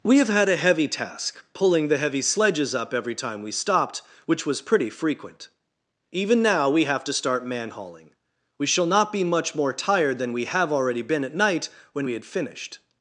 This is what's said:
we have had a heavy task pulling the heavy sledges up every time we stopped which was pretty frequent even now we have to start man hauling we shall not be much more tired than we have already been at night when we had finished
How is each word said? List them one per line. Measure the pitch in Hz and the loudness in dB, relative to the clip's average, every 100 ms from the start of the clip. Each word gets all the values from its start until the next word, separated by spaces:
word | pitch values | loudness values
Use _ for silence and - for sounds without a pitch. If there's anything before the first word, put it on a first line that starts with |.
we | 208 277 | 6 4
have | 226 | 6
had | 208 196 | 4 4
a | |
heavy | 160 180 160 143 | 4 4 4 2
task | - 101 - - - _ | -2 -8 -8 -10 -10 _
pulling | - 190 165 151 | 0 2 4 2
the | 143 | 0
heavy | 147 135 | 0 -2
sledges | 127 196 214 156 139 | -2 2 2 2 -2
up | 127 113 | -2 -2
every | 123 117 | -4 -4
time | 113 123 107 | -6 -8 -8
we | 107 | -8
stopped | 104 - 180 135 - - - | -6 0 0 0 -6 -18 -14
which | - 165 | -2 -2
was | 156 131 | 0 -4
pretty | - 220 113 | 0 0 0
frequent | - 160 143 95 - - _ _ _ _ _ _ | -4 -4 -4 -10 -18 -20 _ _ _ _ _ _
even | 180 202 233 | -6 2 4
now | 226 180 139 | 4 4 4
we | 160 | 2
have | 139 135 | 2 -2
to | - | -2
start | 135 139 127 | -4 -2 -2
man | 123 123 113 | -4 -6 -8
hauling | 101 92 82 80 _ _ _ _ _ | -10 -14 -16 -20 _ _ _ _ _
we | 143 | -2
shall | - | 0
not | 170 202 202 | 4 4 2
be | 202 | 0
much | 175 170 156 | 0 0 0
more | 151 139 | -2 -2
tired | 127 - 196 147 127 | -2 0 2 2 0
than | 123 | -4
we | 120 | -4
have | 117 180 170 | -2 -2 0
already | 147 127 120 | 0 0 -2
been | 113 151 | -2 -2
at | 131 | -2
night | 156 208 165 - - - | 0 0 0 -6 -14 -10
when | 143 | -6
we | 135 | -4
had | 113 | -6
finished | - 190 123 - - - _ _ | -6 -6 -6 -8 -14 -16 _ _